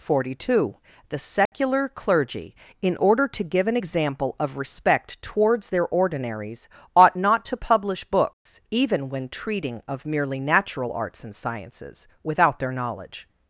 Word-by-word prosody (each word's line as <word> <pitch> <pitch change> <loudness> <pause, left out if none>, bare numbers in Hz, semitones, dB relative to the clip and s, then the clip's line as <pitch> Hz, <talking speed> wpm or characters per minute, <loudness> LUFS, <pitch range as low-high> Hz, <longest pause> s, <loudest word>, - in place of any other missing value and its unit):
Forty 130 -4 -1
two, 250 - +1 0.3
The - - -5
secular 270 0 +2
clergy, 270 - -1 0.3
in 185 -3 0
order 225 +8 +4
to 225 -4 -2
give 185 +3 0
an 230 +2 +2
example 150 - -1
of 145 -3 -3
respect 140 -1 0
towards 215 +1 +1
their 175 -2 +1
ordinaries, 120 - -2 0.3
ought 180 0 +9
not 205 +5 +2
to 255 - -2
publish 205 -5 +1
books, - - -1
even 225 - +1
when 130 -1 -7
treating 140 - -5
of 135 -1 -7
merely 145 -3 -2
natural 140 -4 +1
arts 115 0 -6
and 110 -3 -12
sciences, 105 -1 -6
without 160 +2 +3
their 130 -1 -3
knowledge. 120 -7 -7
160 Hz, 145 wpm, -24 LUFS, 130-205 Hz, 0.3 s, ought